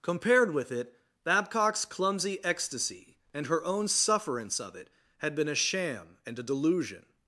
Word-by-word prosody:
Compared 230 +7 +4
with 135 -4 -3
it, 120 0 -6 0.3
Babcock's 215 +1 +2
clumsy 195 -1 -2
ecstasy 175 -8 -3
and 145 0 -6
her 165 0 0
own 195 +4 -1
sufferance 200 - +2
of - - -11
it - - -16 0.3
had 150 0 -3
been 155 -1 0
a 150 - -2
sham 140 - -1
and 115 +1 -10
a - - -7
delusion. 140 +7 -1
175 Hz, 155 wpm, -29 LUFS, 135-200 Hz, 0.3 s, Compared